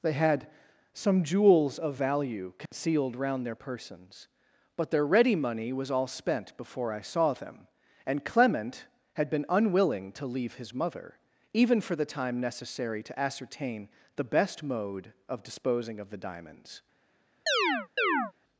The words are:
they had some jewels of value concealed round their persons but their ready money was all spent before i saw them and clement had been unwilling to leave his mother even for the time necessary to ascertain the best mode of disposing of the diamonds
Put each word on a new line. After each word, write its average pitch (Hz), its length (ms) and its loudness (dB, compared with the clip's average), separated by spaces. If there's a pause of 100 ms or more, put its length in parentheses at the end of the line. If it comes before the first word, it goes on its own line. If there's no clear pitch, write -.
they 160 120 0
had 151 340 2 (460)
some 190 300 2
jewels 160 560 6
of 151 160 -2
value 131 640 -2
concealed 143 580 -2
round 135 300 -2
their 113 120 -6
persons 98 720 -14 (480)
but 156 140 0
their 147 140 4
ready 220 300 6
money 120 380 -2
was 131 180 -4
all 131 160 0
spent - 500 -4
before 120 360 -6
i 107 80 -6
saw 160 320 0
them - 340 -12 (380)
and 139 180 -2
clement 143 640 2 (300)
had 151 140 0
been 147 200 0
unwilling 175 640 2
to 143 120 -10
leave 123 300 -4
his 117 180 -14
mother 127 460 -6 (340)
even 233 280 4
for 175 160 -4
the 147 80 0
time 127 340 -4
necessary 117 640 -6
to - 160 -10
ascertain 131 680 -6 (260)
the - 80 -4
best 156 400 0
mode 104 480 -4 (160)
of 117 160 -8
disposing 117 560 -4
of 104 120 -12
the 104 60 -10
diamonds 87 640 -14 (1800)